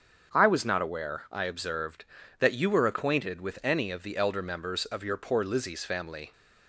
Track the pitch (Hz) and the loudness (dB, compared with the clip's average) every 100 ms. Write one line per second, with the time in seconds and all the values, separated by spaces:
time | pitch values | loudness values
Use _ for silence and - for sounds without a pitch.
0 | _ - _ 147 214 160 117 92 85 85 | _ -20 _ 6 6 6 2 2 2 -2
1 | 76 76 - - 92 87 90 82 80 - | -6 -8 -8 -4 -4 -4 -6 -4 -6 -10
2 | - - - _ 127 120 190 196 117 - | -20 -20 -20 _ 2 4 2 4 4 2
3 | 139 151 98 87 95 - - 160 101 90 | 0 0 0 -4 -6 -4 -2 0 -2 -6
4 | 98 98 101 98 90 85 87 92 - 110 | -6 0 0 0 -4 -6 -4 -4 -4 -6
5 | 101 101 - 120 95 123 107 80 - 90 | -4 -4 0 0 2 -2 -4 -10 -6 -6
6 | 82 78 76 _ _ _ | -6 -12 -14 _ _ _